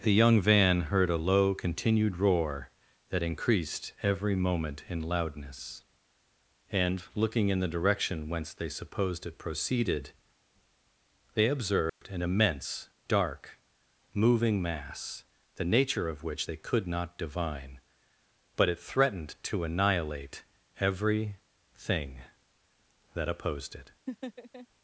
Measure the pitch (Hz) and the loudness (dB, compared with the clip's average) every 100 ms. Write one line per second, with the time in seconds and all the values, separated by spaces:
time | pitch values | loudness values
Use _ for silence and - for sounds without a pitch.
0 | 110 101 117 113 95 104 95 90 73 98 | 4 6 6 6 6 6 6 4 2 2
1 | 87 85 82 98 98 95 90 82 113 110 | 2 2 4 4 4 2 -2 0 2 2
2 | 107 87 101 87 78 69 65 _ _ _ | 2 2 4 4 0 -4 -10 _ _ _
3 | _ 92 82 80 - 104 78 - - - | _ -2 0 0 2 2 0 -8 -12 -2
4 | 101 95 104 95 92 87 78 73 - 85 | -2 0 0 2 2 0 -2 -6 -6 -6
5 | 80 87 82 73 69 67 - - _ _ | -2 -2 -2 -6 -12 -12 -14 -16 _ _
6 | _ _ _ _ _ _ _ 98 90 92 | _ _ _ _ _ _ _ -2 0 -2
7 | - 104 107 117 101 95 90 85 92 98 | -6 -2 0 2 2 2 0 2 2 2
8 | - 82 76 82 78 - 82 - - - | -2 -4 -2 -4 -4 -6 -8 -6 -8 -4
9 | 95 87 85 - 82 76 - 127 104 76 | -2 -2 -8 -8 -8 -6 -2 -2 0 -2
10 | 67 _ _ _ _ _ _ _ _ _ | -4 _ _ _ _ _ _ _ _ _
11 | _ _ _ - 110 139 98 95 80 _ | _ _ _ 0 2 0 0 2 2 _
12 | - 95 87 95 107 71 - - - _ | -8 -4 0 2 2 0 -8 -12 -14 _
13 | - 104 85 67 - - _ _ _ _ | 0 0 0 -4 -16 -20 _ _ _ _
14 | _ 104 113 120 117 104 87 80 69 69 | _ 2 4 4 2 0 -2 -4 -8 -12
15 | - - _ _ _ - 85 113 135 - | -12 -14 _ _ _ -6 2 2 2 -2
16 | 85 76 82 76 - 80 - 120 90 85 | -4 -4 -6 -6 -6 -8 -2 -2 0 -4
17 | 87 - 80 82 82 73 67 67 _ _ | -4 -6 -6 -2 -4 -4 -10 -16 _ _
18 | _ _ _ _ _ - 90 87 - 127 | _ _ _ _ _ 0 2 0 -4 0
19 | 135 98 78 - - 98 82 85 101 92 | 0 0 -8 -10 -6 -2 -2 2 2 2
20 | 76 71 69 - _ _ _ - 98 92 | -2 -6 -10 -16 _ _ _ -2 -2 0
21 | 107 107 110 101 _ _ _ _ - 87 | 0 0 -2 -8 _ _ _ _ -4 -2
22 | 71 65 58 _ _ _ _ _ _ _ | -4 -12 -18 _ _ _ _ _ _ _
23 | _ 85 80 87 85 71 - - - _ | _ -6 -4 -2 -4 -6 -10 -14 -18 _
24 | - 233 254 - 240 247 247 _ | -14 -12 -12 -14 -20 -20 -20 _